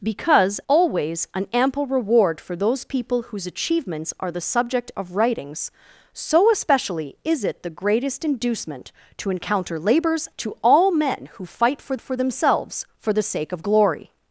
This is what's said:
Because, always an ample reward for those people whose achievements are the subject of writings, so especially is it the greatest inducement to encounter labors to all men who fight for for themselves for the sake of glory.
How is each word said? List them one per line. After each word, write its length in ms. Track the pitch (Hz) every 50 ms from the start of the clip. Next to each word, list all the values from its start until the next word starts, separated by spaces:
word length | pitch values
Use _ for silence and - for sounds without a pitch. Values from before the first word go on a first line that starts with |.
| -
Because, 560 | 220 214 - - 330 311 226 185 196 208 - _
always 600 | - 285 330 359 302 196 175 147 160 165 165 - _ -
an 140 | 185 196 -
ample 360 | - 240 254 277 262 285 294
reward 520 | 247 269 262 220 196 233 233 202 170 165 -
for 160 | - - 180
those 300 | 170 196 220 262 254 -
people 380 | _ - 254 233 - 247 240 226
whose 240 | - - 202 170
achievements 640 | - - - - - 330 339 262 - 160 151 160 - - -
are 120 | - 180
the 100 | 156 175
subject 500 | - - - 240 247 240 262 240 247 - -
of 180 | - 190 180 175
writings, 580 | 202 220 247 240 - 139 143 156 - - - _ _ _ - - _ _ _ _
so 380 | - - - - 330 392 440
especially 680 | 440 - - - 277 262 - - 175 160 156 143 - _ _
is 180 | 311 330 269 208
it 200 | 180 - _ -
the 80 | 175
greatest 520 | 160 - 185 208 208 240 247 277 - - -
inducement 680 | 302 277 220 - 240 233 - - 165 147 127 - - _ _ _ _ _
to 140 | - - 196
encounter 480 | 185 180 - - 208 190 175 - 170 156
labors 500 | 160 202 254 320 285 330 320 311 - - _
to 200 | - - 220 - _ -
all 280 | 240 269 320 370 392
men 380 | 370 302 302 285 - - 131 151 -
who 120 | - 185
fight 340 | - - - 233 247 285 -
for 160 | - - - -
for 160 | _ - 262
themselves 720 | 226 254 262 226 - 330 285 208 139 - - - - - _ _ _
for 120 | _ 220
the 100 | 202 214
sake 300 | 208 - - 165 156 -
of 100 | 185 160
glory. 480 | 165 202 214 214 214 180 147 - - _ _ _ _ _